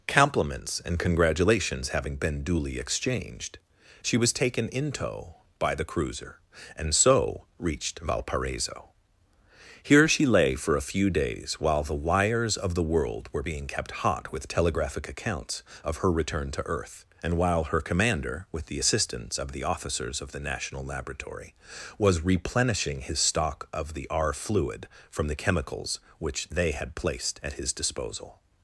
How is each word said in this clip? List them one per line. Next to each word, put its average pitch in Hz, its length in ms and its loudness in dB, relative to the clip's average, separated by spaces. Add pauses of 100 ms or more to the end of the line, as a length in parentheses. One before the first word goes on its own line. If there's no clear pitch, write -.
Compliments 104 720 4
and 87 180 -2
congratulations 85 880 4
having 71 260 -2
been 73 280 -2
duly 69 340 0
exchanged, - 800 -4 (420)
she - 160 2
was 113 160 4
taken 123 360 0
in 139 220 -2
tow 53 440 -8 (220)
by 71 180 0
the 78 100 -2
cruiser, - 540 -4 (360)
and 78 180 -2
so 104 520 6 (120)
reached - 420 -4
Valparaiso. 64 920 -4 (920)
Here 147 240 8
she 156 180 4
lay 85 300 6
for 73 200 2
a 71 60 0
few 98 280 2
days 67 500 -2
while 76 240 2
the 76 120 -2
wires 101 640 2
of 90 180 -2
the 87 80 2
world 69 480 0
were 67 120 -4
being 71 260 -6
kept - 240 -6
hot - 420 -2
with 76 160 -8
telegraphic 80 600 0
accounts - 540 -6 (220)
of 71 140 -4
her 95 120 4
return 80 420 0
to - 140 -6
Earth, - 380 -6 (180)
and 85 140 0
while 85 280 4
her 78 160 0
Commander, 87 680 0
with - 160 -8
the 71 140 -6
assistance - 600 -2
of 67 160 -6
the 67 120 -6
officers 67 560 -4
of 69 120 -10
the 71 80 -8
National 69 440 -6
Laboratory, - 680 -10 (440)
was 92 240 6
replenishing 92 800 2
his - 180 -4
stock - 540 0
of 80 220 -6
the - 160 -10
R. 78 220 0
Fluid 71 540 -2 (240)
from 76 180 -2
the 71 80 -2
chemicals - 640 -2 (200)
which 76 320 -6
they 82 220 0
had - 240 -8
placed - 460 -4
at 73 120 -8
his 65 180 -4
disposal. - 680 -6 (240)